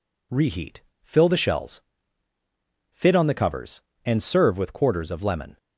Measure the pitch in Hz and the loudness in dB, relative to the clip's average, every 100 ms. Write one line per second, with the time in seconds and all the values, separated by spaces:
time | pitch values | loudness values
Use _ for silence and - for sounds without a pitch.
0 | _ _ _ 127 151 85 - - _ _ | _ _ _ -2 -2 -2 -10 -16 _ _
1 | _ 156 170 180 - 73 62 - _ _ | _ 4 4 4 0 -2 -4 -10 _ _
2 | _ _ _ _ _ _ _ _ _ _ | _ _ _ _ _ _ _ _ _ _
3 | 175 185 151 135 92 69 58 - _ _ | 2 4 2 0 -2 -4 -10 -14 _ _
4 | - 113 - 180 147 92 92 - 135 87 | -2 -2 2 2 2 2 -6 -2 0 0
5 | 80 85 101 82 69 - _ | -4 -4 -4 -4 -8 -18 _